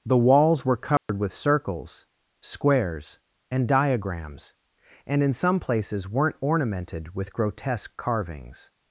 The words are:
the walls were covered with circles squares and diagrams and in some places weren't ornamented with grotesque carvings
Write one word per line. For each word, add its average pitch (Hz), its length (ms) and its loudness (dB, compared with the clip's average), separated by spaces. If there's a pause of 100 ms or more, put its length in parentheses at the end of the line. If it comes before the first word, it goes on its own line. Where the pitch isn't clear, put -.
the 123 140 2
walls 143 480 6
were 127 120 2
covered - 420 0
with 98 120 0
circles 104 760 -2 (340)
squares 98 760 0 (320)
and 127 160 0
diagrams 101 880 -2 (500)
and 143 160 0
in 139 100 4
some 180 280 2
places 104 500 -2
weren't 139 320 0
ornamented 98 720 -2
with 98 200 -6
grotesque 110 640 -4
carvings 80 760 -6 (180)